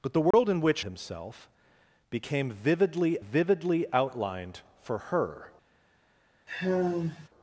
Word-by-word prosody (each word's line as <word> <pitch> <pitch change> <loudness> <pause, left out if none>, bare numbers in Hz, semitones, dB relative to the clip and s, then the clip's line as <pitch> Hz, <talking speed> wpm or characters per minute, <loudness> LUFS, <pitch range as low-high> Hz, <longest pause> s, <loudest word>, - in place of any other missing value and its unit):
But 135 -1 -6
the 160 - +4
world 205 +8 +6
in 180 -4 +2
which 155 -1 +3
himself 90 -3 -10 0.6
became 130 +3 -3
vividly 165 - +2
vividly 170 - +1
outlined 100 -9 -2 0.2
for - - -5
her. - - -3
150 Hz, 95 wpm, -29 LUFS, 115-170 Hz, 0.6 s, world